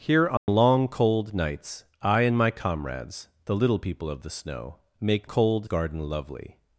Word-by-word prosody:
"Here 160 +2 +5
on 120 -7 -1
long 130 +3 +6
cold 110 -3 +1
nights 80 -7 -5 0.2
I 105 +3 +3
and 120 0 +4
my 115 -1 +4
comrades, 75 - -6 0.2
the 100 - -1
Little 115 +1 +3
People 85 -5 -7
of 75 -3 -9
the - - -12
Snow, - - -10 0.2
make 105 0 0
cold 110 -2 +1
garden 80 -6 -4
lovely. 75 -2 -9
105 Hz, 170 wpm, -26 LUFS, 80-115 Hz, 0.2 s, long